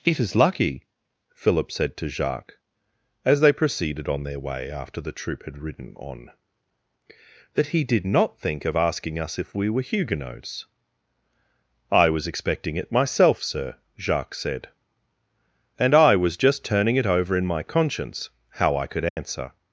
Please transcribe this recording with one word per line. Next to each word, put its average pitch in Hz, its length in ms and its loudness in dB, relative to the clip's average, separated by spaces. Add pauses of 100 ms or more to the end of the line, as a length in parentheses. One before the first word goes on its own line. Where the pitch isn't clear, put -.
"It 165 160 0
is 107 160 -2
lucky," 104 460 2 (540)
Philip 82 360 2
said 73 260 -2
to 78 120 -6
Jacques, 69 460 -6 (680)
as 139 160 4
they 147 140 6
proceeded 76 560 -2
on 73 140 -2
their 71 160 -6
way 67 320 -8
after 71 280 -8
the 78 120 -8
troop - 340 -8
had 71 140 -12
ridden 69 360 -10
on, 64 360 -14 (1200)
"that 151 140 0
he 160 160 0
did 110 240 0
not 120 340 0
think 78 260 -4
of 80 120 0
asking 82 420 0
us 80 200 -6
if - 160 -8
we 101 140 0
were 117 120 0
Huguenots." 76 840 -6 (1200)
"I 87 180 6
was 80 200 -2
expecting 80 480 -4
it - 160 -6
myself, 135 500 4
sir," 67 340 -6 (200)
Jacques 82 380 -2
said; 67 340 -6 (1080)
"and 127 160 2
I 147 220 8
was 90 220 2
just 135 260 2
turning 107 320 2
it 127 120 2
over 90 300 2
in 92 80 0
my 85 180 -2
conscience, 135 680 -2 (220)
how 73 260 2
I 69 100 -2
could 80 180 -4
answer." 65 460 -6 (220)